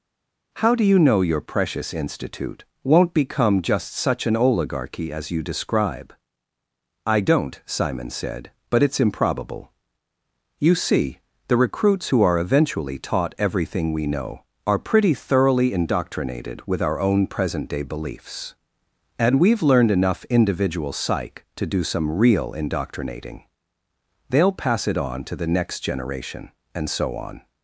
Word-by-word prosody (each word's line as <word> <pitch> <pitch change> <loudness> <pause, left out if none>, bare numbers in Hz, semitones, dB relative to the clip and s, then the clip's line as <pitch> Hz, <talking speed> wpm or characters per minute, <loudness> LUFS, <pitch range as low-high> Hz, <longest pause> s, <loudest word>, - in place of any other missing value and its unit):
"How 230 +2 +3
do 230 -3 +1
you 195 -1 +6
know 125 - +5
your 80 -4 0
precious - - -3
Institute 75 -3 -7 0.2
won't 170 +5 +5
become 120 - +2
just - - -2
such - - 0
an 110 0 +2
oligarchy 115 -8 -1
as 75 +1 -7
you 80 -2 -2
describe?" 100 - -3 0.9
"I 110 -1 +3
don't," 95 - +1
Simon 60 -2 -3
said, - - -7 0.2
"but 120 +3 +4
it's 140 -1 +2
improbable. 110 -5 -1 0.9
You 165 +4 +5
see, 70 - 0 0.3
the 120 - +3
recruits 185 - +2
who 125 -5 +3
are 90 -3 +4
eventually 85 - +1
taught - - -2
everything 80 -1 -1
we 80 -1 -2
know 70 -3 -5 0.2
are 105 -1 +3
pretty 205 - +3
thoroughly 130 -1 +3
indoctrinated 65 -8 -4
with - - -2
our - - -1
own 100 0 +2
present - - -3
day 75 0 -4
beliefs. 75 +1 -8 0.6
And 120 +3 +4
we've 215 +7 +4
learned 125 -7 +6
enough 95 -1 +1
individual 100 - +1
psych - - -4
to - - -3
do 95 -3 -1
some 80 -1 -1
real 105 +4 +3
indoctrinating! 65 -5 -6 0.8
They'll 170 +9 +4
pass 120 - -1
it - - 0
on 65 -1 -4
to - - -7
the 85 - -4
next 90 +1 -1
generation 65 0 -6 0.2
and 75 -1 -4
so - - -2
on. - - -10
100 Hz, 145 wpm, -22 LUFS, -, 0.9 s, you